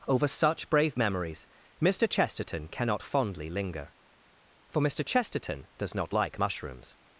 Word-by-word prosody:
Over 135 +2 +4
such 155 +3 +3
brave 150 -3 +4
memories 90 -9 0 0.3
Mister - - +4
Chesterton 80 -1 0
cannot 115 0 -1
fondly 100 - -2
linger. 90 -5 -5 0.8
For 155 - +1
Mister 150 0 +2
Chesterton 225 - 0
does - - -2
not - - -3
like - - 0
mushrooms. 65 -1 -3
115 Hz, 135 wpm, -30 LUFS, -, 0.8 s, Over